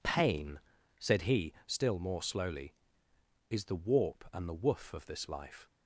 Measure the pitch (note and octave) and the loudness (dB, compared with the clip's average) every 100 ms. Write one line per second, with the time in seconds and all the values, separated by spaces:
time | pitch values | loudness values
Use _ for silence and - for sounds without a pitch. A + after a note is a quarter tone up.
0 | - - D#3 D2+ D2 C#2+ _ _ _ _ | 0 4 4 4 -4 -10 _ _ _ _
1 | - G#2 F#2 B2+ D#2+ - - - B2+ F#2 | 2 2 4 2 2 -8 -8 0 0 0
2 | F2+ F2+ - F#2+ F#2 D2 C#2 _ _ _ | -2 -2 -2 -2 -2 -4 -8 _ _ _
3 | _ _ _ _ _ A2 - F#2 F#2+ C3+ | _ _ _ _ _ -6 -2 -4 4 4
4 | E2+ - - F2+ F2 E2 B2+ B2 - E2 | 4 -2 -10 -6 -6 0 0 0 -6 -12
5 | - D2+ - D2+ C#2 - - _ | -8 -8 -6 -8 -8 -16 -20 _